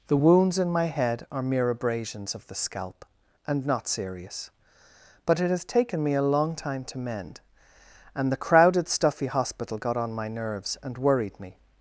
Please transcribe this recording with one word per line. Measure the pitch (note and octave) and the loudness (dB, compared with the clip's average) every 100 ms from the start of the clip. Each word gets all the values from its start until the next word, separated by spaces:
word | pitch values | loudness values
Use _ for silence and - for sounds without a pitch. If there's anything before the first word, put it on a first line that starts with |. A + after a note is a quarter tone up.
| - | 0
The | |
wounds | C#3+ D#3 F3+ F#3+ F3+ | 4 6 8 6 2
in | F3 | 0
my | E3+ | 0
head | E3 D3 A#2+ A#2 - | -2 0 0 -2 -6
are | C#3 | -4
mere | C3 C3 B2 | -2 0 0
abrasions | A#2+ B2 A#2 A2+ G#2+ G2+ | 0 -2 -2 -6 -8 -8
of | G#2 - | -10 -10
the | |
scalp, | F#2+ - G2 F#2 - - _ _ _ | -8 -8 -6 -8 -12 -20 _ _ _
and | - C#3+ | -4 -2
not | C3+ B2 - | 0 -2 -2
serious. | - F#2+ F#2 F2+ - - _ _ _ - _ - _ | -6 -6 -8 -12 -14 -16 _ _ _ -20 _ -20 _
But | - E3 | 0 2
it | F3+ | 2
has | F3+ | 0
taken | - A#3+ B3 E3 | 0 0 0 -2
me | D3+ | 0
a | C#3 | 2
long | C#3 C#3+ D#3 | 2 2 0
time | D#3+ D3+ C3+ | -2 -6 -6
to | B2+ C3 | -8 -8
mend, | B2 G#2+ E2 - _ _ _ _ - - - | -6 -6 -8 -14 _ _ _ _ -20 -20 -12
and | - C3+ | -2 -2
the | C3 | -2
crowded, | - E3 F3 F3+ D#3+ | 6 8 8 4 -2
stuffy | - D#3 - C3 | 0 0 0 -2
hospital | C#3+ B2 - A#2+ | -2 -2 -6 -8
got | A2 A#2+ A#2+ | -4 -2 -2
on | A#2 | -4
my | A2+ G#2+ | -4 -6
nerves | A2+ A2+ G2+ - - | -6 -6 -6 -8 -10
and | C3+ B2 | -10 -2
worried | C#3 C3+ G2+ - | 2 2 0 -8
me. | F#2 - _ _ | -18 -18 _ _